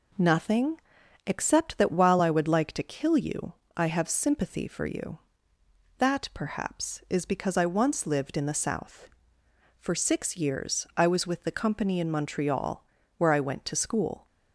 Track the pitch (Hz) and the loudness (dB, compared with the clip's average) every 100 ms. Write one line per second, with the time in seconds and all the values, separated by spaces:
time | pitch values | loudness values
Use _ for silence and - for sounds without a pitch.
0 | _ - 175 160 - 220 277 320 _ _ | _ 2 4 4 2 0 0 -4 _ _
1 | _ _ - - - 311 320 - 208 165 | _ _ -8 -4 4 2 2 0 2 6
2 | 180 180 170 156 156 160 156 - - - | 6 6 4 2 4 2 0 -6 -10 -4
3 | 311 320 160 - - - _ - 165 165 | 0 2 0 -6 -8 -14 _ -2 0 0
4 | 165 - 285 294 185 - - - 76 - | -2 -2 0 0 -2 -4 -8 -6 -6 -6
5 | - 156 _ _ _ _ _ _ _ _ | -8 -12 _ _ _ _ _ _ _ _
6 | 262 277 - - 143 - - - - - | 0 0 -6 -8 -8 -6 -8 -8 -10 -12
7 | _ 180 - 196 190 180 175 190 262 - | _ -4 -2 -4 0 0 0 2 0 0
8 | 170 143 135 160 143 151 - - - - | -2 -2 -2 -4 -2 -2 -4 -6 -10 -20
9 | - _ _ _ _ _ _ _ - 170 | -20 _ _ _ _ _ _ _ -6 -2
10 | - 311 - 190 147 135 - - - - | 0 -2 -2 -2 -2 -2 -4 -6 -4 2
11 | 175 180 175 170 - - 220 214 196 185 | 4 2 -2 -4 -4 -2 -2 0 -2 0
12 | 165 156 147 - 143 135 - - _ _ | 0 -2 -2 -2 0 0 -2 -6 _ _
13 | _ _ 165 147 139 135 - - - 226 | _ _ 2 4 0 -6 -6 -6 -2 0
14 | 175 - _ _ _ | -2 -4 _ _ _